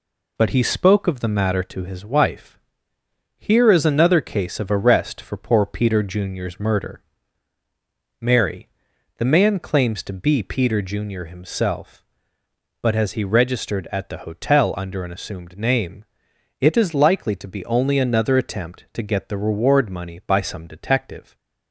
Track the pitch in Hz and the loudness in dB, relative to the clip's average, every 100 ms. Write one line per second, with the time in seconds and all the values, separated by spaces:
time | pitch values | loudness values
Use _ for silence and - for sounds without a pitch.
0 | _ _ _ _ 117 127 120 - 185 202 | _ _ _ _ 2 2 0 2 4 4
1 | - 127 113 104 95 92 90 95 90 92 | 2 -2 -2 0 0 0 -2 -8 -8 -8
2 | 104 143 104 - - _ _ _ _ _ | -2 2 2 -2 -18 _ _ _ _ _
3 | _ _ _ _ - 226 240 175 156 143 | _ _ _ _ 0 4 6 4 4 4
4 | 170 175 - 107 90 - 98 101 113 101 | 4 4 0 -4 -4 -6 -2 2 4 4
5 | - - - 104 - 110 101 - 117 107 | 2 -14 -12 -12 2 2 2 2 4 4
6 | 98 104 98 92 90 - 107 104 82 - | 0 -4 -4 -6 -8 -4 0 0 -2 -12
7 | _ _ _ _ _ _ _ _ _ _ | _ _ _ _ _ _ _ _ _ _
8 | _ _ 117 123 90 82 - _ _ _ | _ _ 2 2 2 -4 -16 _ _ _
9 | _ _ 123 156 214 202 - 147 123 107 | _ _ 2 4 4 0 0 2 2 -2
10 | - 92 147 143 - - 127 110 95 104 | -6 -4 0 0 -2 0 2 0 -2 -6
11 | 104 95 82 90 87 - 110 87 87 _ | -4 -8 -10 -12 -12 -2 -2 -2 -10 _
12 | _ _ _ _ _ _ _ _ 113 110 | _ _ _ _ _ _ _ _ 0 0
13 | 107 110 98 110 123 123 - 101 85 98 | -2 -2 0 2 2 -2 -4 -6 -4 -8
14 | - 85 - 82 - 147 104 95 95 95 | -8 -12 -12 -12 2 2 2 -2 -6 -6
15 | 87 87 - 95 87 92 113 127 87 98 | -8 -10 -10 -10 -12 -6 -2 -2 -2 -10
16 | - _ _ _ _ _ 135 - 190 143 | -20 _ _ _ _ _ 0 2 0 4
17 | 151 190 - 101 98 98 - 120 135 139 | 2 2 -4 -6 -8 -10 -2 0 0 0
18 | 127 113 113 131 127 107 85 90 _ - | 2 0 2 0 0 -8 -8 -12 _ -10
19 | 104 101 _ 101 107 104 123 139 113 92 | -4 -4 _ -4 -2 0 2 2 0 -8
20 | 87 85 - - - 90 82 80 - 135 | -10 -12 0 0 0 -10 -12 -16 -2 -2
21 | - 76 _ _ _ _ _ | -2 -16 _ _ _ _ _